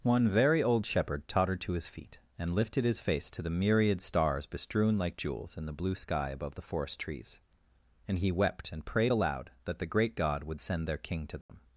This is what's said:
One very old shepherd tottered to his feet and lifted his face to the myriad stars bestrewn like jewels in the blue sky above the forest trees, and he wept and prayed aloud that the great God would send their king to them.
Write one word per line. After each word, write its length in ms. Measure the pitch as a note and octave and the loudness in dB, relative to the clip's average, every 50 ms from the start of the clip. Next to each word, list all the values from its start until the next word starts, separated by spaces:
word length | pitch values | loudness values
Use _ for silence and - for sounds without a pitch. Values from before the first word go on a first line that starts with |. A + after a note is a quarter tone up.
| - | 4
One 240 | A#2+ A#2+ B2 A#2+ | 4 4 6 4
very 360 | G#2+ F#2+ G#2+ B2+ D3 D#3+ E3 A#2+ | 6 6 6 6 6 4 4 4
old 220 | A#2+ A#2+ A2+ G#2+ | 4 4 2 2
shepherd 420 | - - F#2+ F2+ - D#2 D2 - | 2 0 0 2 0 -2 -4 -4
tottered 340 | - - G2 F#2 F2 F#2+ F2 | 0 2 2 2 4 0 -2
to 120 | - - F2+ | -2 -2 -2
his 140 | E2+ - | -2 -2
feet 320 | - - - - - - - _ _ _ | -4 -8 -14 -16 -16 -20 -20 _ _ _
and 180 | - F2 E2+ F2 | -6 -4 0 2
lifted 300 | G2 A2 - - C3+ A#2 | 0 0 0 0 0 0
his 160 | A#2+ A#2 - | 2 0 0
face 280 | - - E2 C#2+ - - | 0 0 0 0 -2 -6
to 100 | - - | -8 -6
the 80 | E2 E2 | -4 -2
myriad 520 | E2 F2 F#2+ G#2 A2 A2 G#2+ G#2 G2 F2 | 0 2 2 4 4 4 4 4 2 0
stars 440 | - - - E2+ D#2+ D#2 C#2 C#2 C#2 | -2 0 2 2 2 2 2 -2 -4
bestrewn 520 | _ - E2+ - - - A2 G#2+ A2 G#2+ | _ -8 -8 -8 -2 0 2 4 4 4
like 200 | G2+ F2+ F2 - | 2 0 -2 -2
jewels 400 | - - D#2 C2 A1 A#1+ - - | -4 -4 -4 -4 -4 -6 -8 -8
in 80 | D#2+ D#2+ | -6 -6
the 80 | D#2 D2+ | -8 -6
blue 220 | C#2+ F2 F#2+ F#2 | -4 -2 -2 -2
sky 340 | - - - E2+ D2+ C#2+ C2+ | -4 -4 -2 -2 -2 -2 -2
above 260 | C2+ C2+ D2 C#2+ - | -4 -6 -8 -8 -8
the 60 | - | -12
forest 380 | - - - E2 C#2+ - - - | -10 -6 -4 -4 -4 -4 -6 -8
trees, 420 | - - D#2 A#1+ - - - - _ _ _ _ _ _ _ _ _ _ _ _ _ | -6 -8 -8 -8 -10 -14 -14 -16 _ _ _ _ _ _ _ _ _ _ _ _ _
and 120 | - G2 F2 | -4 -2 0
he 120 | F#2 F#2+ | 2 0
wept 400 | F2 F2 G2 F#2 - - - - | 2 2 2 0 0 -6 -12 -10
and 140 | - D#2+ - | -10 -10 -10
prayed 260 | - - A2+ A2 B2+ | -2 0 0 2 2
aloud 440 | B2 A2 F#2+ D#2 C#2 C2 - - - _ _ | 2 2 2 0 0 -4 -8 -12 -18 _ _
that 140 | F2 E2+ - | -8 -6 -6
the 80 | F2+ | -6
great 280 | D#2+ - G#2+ A2+ A#2 - | -2 0 0 0 0 0
God 300 | - E2 D2+ D2 C#2+ - | 0 0 0 0 -2 -4
would 160 | D#2 D#2 | -6 -6
send 300 | D2+ - - F#2 E2 E2 | -6 -4 -2 -2 -2 -2
their 100 | D#2+ D#2 | -2 -4
king 300 | D2 - - F#2 D#2+ D2+ | -6 -6 -6 -6 -6 -6
to 100 | D2 - | -8 -10
them. 240 | C#2+ - _ - - _ _ _ | -12 -12 _ -20 -20 _ _ _